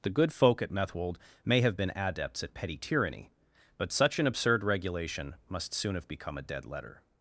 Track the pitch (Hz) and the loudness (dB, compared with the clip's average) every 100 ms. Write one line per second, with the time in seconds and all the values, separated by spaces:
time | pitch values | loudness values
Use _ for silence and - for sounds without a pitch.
0 | 101 104 160 - 127 120 113 98 95 85 | 0 2 2 6 6 6 -2 -2 -2 -2
1 | 90 87 - - - 123 120 92 95 - | -4 -6 -14 -8 2 4 4 2 -4 -2
2 | 95 85 71 - 80 - 92 73 - 151 | -4 -4 -6 -6 -10 -8 -8 -6 -2 0
3 | 92 53 - _ _ _ _ - 90 - | 0 -4 -16 _ _ _ _ -6 -4 4
4 | 147 - 143 117 120 117 101 98 90 87 | 4 4 0 2 2 4 2 0 0 -2
5 | 82 - 71 - _ 92 - - 107 92 | -4 -6 -8 -10 _ -8 -6 -4 -2 -2
6 | - 76 - 71 67 69 62 71 62 - | -6 -10 -8 -8 -8 -8 -8 -10 -10 -18
7 | _ _ | _ _